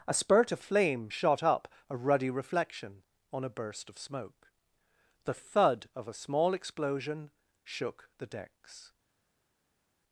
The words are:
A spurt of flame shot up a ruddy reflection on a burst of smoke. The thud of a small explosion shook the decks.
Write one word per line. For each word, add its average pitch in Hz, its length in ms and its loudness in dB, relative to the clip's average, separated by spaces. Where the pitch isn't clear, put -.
A - 60 -2
spurt 214 380 6
of 170 80 -4
flame 139 520 0
shot 147 340 2
up 160 240 4
a 139 80 -6
ruddy 131 320 2
reflection 127 720 -6
on 131 100 -4
a 131 60 -6
burst 110 400 -10
of 104 80 -20
smoke. - 500 -12
The 143 80 -2
thud 143 640 2
of 113 120 -10
a 113 60 -12
small 156 400 0
explosion 147 800 -6
shook - 540 -10
the 127 100 -10
decks. - 680 -16